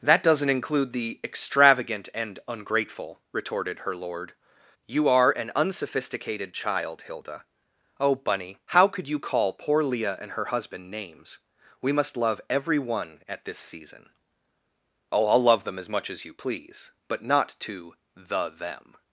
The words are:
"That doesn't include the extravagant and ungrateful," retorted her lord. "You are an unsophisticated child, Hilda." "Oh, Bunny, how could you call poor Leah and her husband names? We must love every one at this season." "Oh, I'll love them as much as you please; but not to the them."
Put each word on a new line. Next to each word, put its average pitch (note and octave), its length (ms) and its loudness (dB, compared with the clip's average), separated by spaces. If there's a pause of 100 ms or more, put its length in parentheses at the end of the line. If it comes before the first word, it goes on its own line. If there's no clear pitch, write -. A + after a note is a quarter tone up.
"That D#3 220 6
doesn't D3 260 4
include C3+ 440 0
the A#2+ 300 -4
extravagant B2+ 880 4
and G#2+ 340 -8
ungrateful," G#2+ 720 -4 (100)
retorted F#2+ 480 -4
her F#2+ 160 -4
lord. F2+ 380 -8 (540)
"You D3 200 0
are B2+ 240 6
an A2+ 240 -4
unsophisticated B2+ 1000 -4
child, E2+ 480 -4
Hilda." D#2 420 -12 (540)
"Oh, C#3 160 4
Bunny, F#2+ 520 -4
how F#3 200 6
could F3 220 -6
you D3 100 -2
call A2 320 2
poor D3+ 320 0
Leah A2+ 380 -2
and G2+ 120 -10
her G#2+ 120 -4
husband F#2+ 440 -6
names? F#2 500 -12 (420)
We C3 100 0
must C#3+ 240 0
love A2+ 340 0
every C#3+ 300 0
one G#2 480 -4
at G2 160 -10
this F2+ 160 -10
season." - 520 -18 (1000)
"Oh, G#2+ 160 2
I'll A#2+ 160 6
love A#2 220 6
them F#2+ 120 -6
as F2+ 120 -10
much G2+ 200 -2
as F#2 140 -10
you E2 100 -16
please; - 580 -8 (180)
but A2+ 120 -4
not C3 380 0
to F2+ 360 -10 (200)
the F#2 340 -4
them." D#2+ 460 -12 (180)